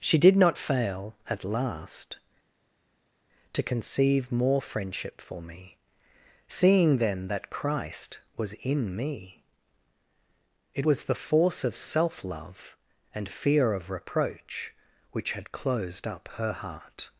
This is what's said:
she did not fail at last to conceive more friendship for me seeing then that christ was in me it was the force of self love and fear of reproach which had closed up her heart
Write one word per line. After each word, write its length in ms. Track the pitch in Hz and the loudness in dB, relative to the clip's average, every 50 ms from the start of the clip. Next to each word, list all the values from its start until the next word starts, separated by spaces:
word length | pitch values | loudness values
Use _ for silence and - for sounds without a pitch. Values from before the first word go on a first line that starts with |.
| - | 2
she 140 | - - | 2 2
did 180 | 151 143 185 190 | 8 8 8 8
not 220 | 196 190 170 - | 8 4 4 4
fail 580 | - - - 139 127 120 101 95 92 98 110 - _ _ - | 0 -2 0 0 2 2 0 -2 -4 -6 -10 -12 _ _ -6
at 160 | 110 101 - | -6 -4 -2
last 720 | 95 107 120 135 123 87 78 82 - - - - _ - - _ _ _ _ _ _ _ _ _ _ _ _ _ _ _ _ _ _ _ _ _ _ _ _ _ _ - | -4 -2 0 0 -2 -4 -6 -8 -10 -12 -12 -12 _ -18 -20 _ _ _ _ _ _ _ _ _ _ _ _ _ _ _ _ _ _ _ _ _ _ _ _ _ _ -4
to 80 | - | -4
conceive 720 | - - 127 120 - - - - 139 139 139 139 123 - | -2 -2 -2 -2 0 0 2 4 4 4 4 2 0 0
more 280 | 123 120 123 131 135 139 | 0 2 2 4 2 2
friendship 640 | - - - 110 98 95 92 - - 98 _ - | 0 -4 -6 -6 -4 -4 -6 -8 -10 -10 _ -14
for 200 | - - 95 87 | -14 -12 -10 -10
me 360 | 82 85 82 85 92 92 - _ _ _ _ _ _ _ _ _ _ _ _ _ _ | -10 -12 -14 -16 -18 -20 -20 _ _ _ _ _ _ _ _ _ _ _ _ _ _
seeing 500 | _ - - - 185 196 190 175 156 143 | _ 2 6 6 8 8 8 8 6 6
then 300 | 117 113 104 98 92 92 | 6 4 2 0 -2 -4
that 240 | 92 104 98 - _ | -4 -4 -4 -4 _
christ 680 | - - - 143 151 135 82 78 - - - - - - _ _ _ | -10 -4 -2 -2 -2 -2 -4 -6 -8 -10 -10 -10 -12 -18 _ _ _
was 180 | - 110 98 101 | -6 -4 -4 -6
in 420 | - - 127 143 147 120 98 90 | -6 -4 -2 0 0 0 -2 -2
me 460 | 101 127 156 147 101 95 92 - _ _ _ _ _ _ _ _ _ _ _ _ _ _ _ _ _ _ _ _ _ _ _ _ _ _ _ _ | -4 -4 -4 -6 -8 -12 -16 -20 _ _ _ _ _ _ _ _ _ _ _ _ _ _ _ _ _ _ _ _ _ _ _ _ _ _ _ _
it 140 | 143 135 | -2 2
was 200 | 156 143 - - | 2 2 2 0
the 120 | - 123 | -2 -4
force 480 | - - - 151 156 170 180 - - - | -4 0 2 4 4 4 4 2 2 0
of 120 | 120 - | 0 0
self 480 | - - - - 156 170 165 - - - | 0 -2 0 2 2 0 0 -2 -6 -8
love 520 | 95 85 78 80 87 92 - - - - _ _ _ _ _ _ _ | -8 -8 -8 -10 -12 -14 -16 -18 -20 -20 _ _ _ _ _ _ _
and 160 | - 107 104 92 | -8 -8 -8 -8
fear 440 | - - - 143 147 151 131 113 | -10 -2 0 2 4 4 4 2
of 180 | 104 95 87 92 | 0 -2 -4 -6
reproach 840 | 95 87 _ - - 156 143 98 - - _ - - - - - _ _ _ _ _ _ _ _ | -8 -8 _ -4 -2 0 0 0 -4 -10 _ -14 -12 -12 -12 -12 _ _ _ _ _ _ _ _
which 220 | - 113 - - | -8 -6 -4 -4
had 180 | - 101 95 - | -6 -6 -8 -10
closed 560 | - - - 135 127 117 98 87 90 - - | -14 -4 -2 -2 -2 0 -2 -6 -8 -8 -8
up 220 | 110 95 85 _ - - | -8 -8 -8 _ -14 -8
her 180 | - 113 110 | -4 -4 -4
heart 580 | 98 - 101 92 80 78 - - _ - - - _ | -4 -6 -8 -10 -10 -12 -14 -16 _ -14 -14 -12 _